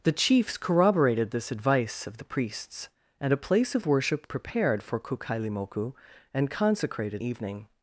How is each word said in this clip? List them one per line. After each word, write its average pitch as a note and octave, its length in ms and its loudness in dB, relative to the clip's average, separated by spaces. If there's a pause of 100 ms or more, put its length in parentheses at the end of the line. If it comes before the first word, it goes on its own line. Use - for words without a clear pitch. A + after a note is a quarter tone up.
The E3 80 4
chiefs - 460 2
corroborated E3 720 4
this A#2 220 -6
advice A#2+ 560 0
of G#2+ 100 -12
the - 80 -12
priests, - 640 -8 (300)
and C#3 120 0
a C#3 60 4
place G#3 380 0
of A3 120 0
worship C#3+ 420 0
prepared B2 640 -2
for A#2 160 -4
Kukailimoku, A2 960 -4 (420)
and C#3 160 0
consecrated A#2 720 0
evening. G#2 460 -6 (140)